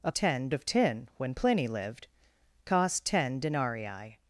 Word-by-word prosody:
A 165 Hz, -, 0 dB
ten 135 Hz, -10 st, +1 dB
of 145 Hz, -2 st, -2 dB
tin, 170 Hz, -, +2 dB
when 130 Hz, -1 st, -4 dB
Pliny 225 Hz, -, +2 dB
lived, 110 Hz, 0 st, -7 dB, 0.6 s
cost 180 Hz, -1 st, +2 dB
ten 135 Hz, -10 st, +1 dB
denarii. 110 Hz, -8 st, -4 dB
130 Hz, 140 wpm, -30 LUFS, 115-180 Hz, 0.6 s, tin